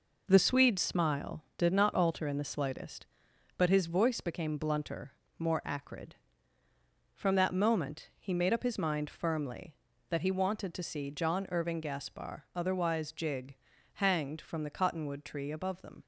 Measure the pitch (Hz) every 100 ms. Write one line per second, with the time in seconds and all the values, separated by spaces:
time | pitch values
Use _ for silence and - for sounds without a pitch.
0 | _ _ - 190 - 254 254 190 - 180
1 | 156 147 - - _ - 170 190 202 -
2 | 170 - 151 143 147 - 139 - - -
3 | - _ _ _ _ - 180 196 165 170
4 | 240 233 175 170 156 151 156 151 - -
5 | - _ _ _ 165 160 - 147 - -
6 | - - _ _ _ _ _ _ _ _
7 | _ _ 196 190 185 185 214 220 147 -
8 | - _ - 175 180 226 247 226 160 151
9 | 151 - 170 156 139 120 - _ _ _
10 | _ 165 180 185 190 214 185 - 175 151
11 | 139 147 160 180 196 175 170 165 151 139
12 | - - - - _ 180 170 185 170 160
13 | 156 - 160 135 131 - _ _ _ -
14 | 196 175 139 156 - 160 151 - 185 165
15 | 151 143 - 143 143 160 185 185 - -